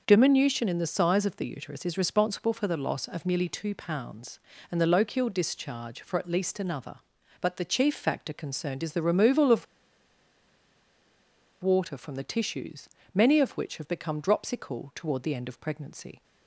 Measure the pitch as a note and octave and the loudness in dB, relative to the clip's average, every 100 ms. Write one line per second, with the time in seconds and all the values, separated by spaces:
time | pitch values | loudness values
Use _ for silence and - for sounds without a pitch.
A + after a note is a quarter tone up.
0 | - G#3 C4+ C4+ C#4 - G#3+ E3+ E3+ - | 8 8 8 6 4 2 -2 0 -2 2
1 | E3+ G3 G3 - C3 C3 - - F3+ E3 | 2 4 0 -4 -8 -8 -12 -6 -6 -2
2 | F3 - G#3+ - A3+ A3 G3 D#3+ C3+ C3+ | 0 2 0 0 -4 -2 -2 -2 -2 -4
3 | - F#3+ F3+ F3+ F3+ - G#3 G3+ - D3+ | -6 -6 -2 0 -2 -4 -6 -8 -6 -6
4 | A#2+ A2 A#2+ - _ - - E3+ E3 F3 | -6 -12 -16 -18 _ -20 -6 0 4 4
5 | A3 C4 B3 F#3 E3 - - A#2 A#2+ A2+ | 2 0 -2 -2 -4 -6 -10 -8 -10 -12
6 | - F3 F3 F3 F3+ - F#3 D3 - - | -6 -6 -2 -2 -2 -6 -4 -4 -8 -16
7 | _ _ _ _ F3 - F3 - C#4+ - | _ _ _ _ -4 -2 -4 2 2 2
8 | - - - - C#3+ C3 D3 C3+ D#3+ E3+ | -2 -2 -8 -8 -8 -6 -6 -4 -4 0
9 | E3 F3 A3+ C#4 C#4+ G#3+ - _ _ _ | 2 4 4 6 4 4 0 _ _ _
10 | _ _ _ _ _ _ _ _ _ _ | _ _ _ _ _ _ _ _ _ _
11 | _ _ _ _ _ _ F#3 F#3 F3+ C3+ | _ _ _ _ _ _ 2 2 2 -10
12 | - C3+ C#3 A3+ A3 - - - - _ | -8 -8 -4 -4 -4 -6 -8 -14 -20 _
13 | _ F#3 A#3+ D4+ C4+ - - - D#3 E3+ | _ 2 4 4 2 -2 -8 -8 -6 -6
14 | E3 D3+ E3 G#3 - B3 - B2 C#3 - | -4 -4 0 0 0 -8 -6 -8 -8 -8
15 | D#3+ C3 D#3 C3 B2 - - D3+ D3 - | -4 -4 -2 -4 -6 -8 -8 -8 -10 -14
16 | - - _ _ | -16 -18 _ _